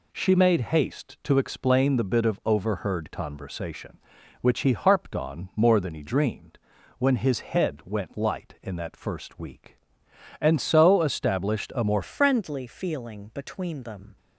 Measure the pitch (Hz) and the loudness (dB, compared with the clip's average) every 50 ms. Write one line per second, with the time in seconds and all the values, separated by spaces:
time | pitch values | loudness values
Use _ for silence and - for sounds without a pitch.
0 | _ _ _ - - - 185 175 185 185 180 147 117 - 160 165 123 82 - - | _ _ _ -4 2 2 4 6 6 4 4 2 0 0 2 2 2 0 -4 -14
1 | - - - _ _ - 139 135 127 - - - - 127 127 131 135 143 139 120 | -20 -20 -20 _ _ 2 2 2 2 0 -8 -4 2 2 4 4 4 2 2 2
2 | 110 95 110 117 110 113 101 - _ 110 110 104 92 110 101 - - 104 95 87 | 0 2 0 2 2 0 -2 -2 _ 0 0 2 2 -2 -4 -2 -2 -2 -2 -2
3 | 80 - - - 85 76 73 71 73 - - - 98 85 82 - - - - _ | -6 -8 -8 -8 -6 -6 -6 -10 -10 -12 -8 -8 -8 -8 -8 -10 -14 -16 -20 _
4 | _ _ - - - - _ _ - 123 120 - - 135 120 - - 190 202 185 | _ _ -20 -20 -20 -20 _ _ 0 0 0 2 2 0 0 4 4 4 4 4
5 | _ - - 85 67 65 69 80 92 92 _ 110 110 120 113 104 87 90 80 78 | _ -6 -6 -6 -6 -6 -8 -10 -10 -8 _ 2 4 6 6 4 2 -2 -6 -8
6 | 73 76 113 139 151 123 - - 80 80 - - _ _ _ _ _ _ _ _ | -8 -2 0 0 0 0 -2 -6 -18 -20 -20 -20 _ _ _ _ _ _ _ _
7 | 123 135 131 107 92 135 123 - - - - 175 165 101 76 - - - 104 104 | 2 2 2 2 2 0 0 0 -6 -4 0 0 0 0 -2 -8 -8 -4 -4 -4
8 | 92 - - 107 107 107 80 73 - _ - _ - 95 92 85 85 82 - _ | -4 -4 -6 -2 -2 -2 -2 -4 -10 _ -20 _ -8 -6 -6 -4 -6 -8 -10 _
9 | - 107 90 80 - - - - 85 73 64 _ _ - _ _ _ _ _ _ | -6 -6 -6 -6 -10 -14 -10 -10 -10 -10 -10 _ _ -20 _ _ _ _ _ _
10 | _ _ _ - - - - - - 156 165 147 - - - 156 156 180 196 185 | _ _ _ -20 -20 -20 -10 0 2 2 2 2 0 2 4 6 6 6 6 4
11 | 165 143 - - - 120 98 92 90 101 110 104 - - - 127 113 104 104 101 | 2 -2 -2 -2 -2 0 0 0 0 -2 -2 -2 -4 -6 -4 -2 0 2 0 0
12 | - - - - 285 285 269 240 185 - 147 135 127 117 - - - 180 156 135 | -2 -6 -2 0 0 2 2 0 -2 -4 -8 -8 -8 -12 -10 -6 -6 -4 -4 -4
13 | 117 117 107 104 101 110 _ 143 - - - - 185 175 160 139 120 120 107 95 | -6 -10 -10 -12 -14 -10 _ -12 -12 -10 -8 -6 -6 -4 -4 -6 -8 -10 -12 -12
14 | 101 98 101 _ _ _ _ | -14 -18 -20 _ _ _ _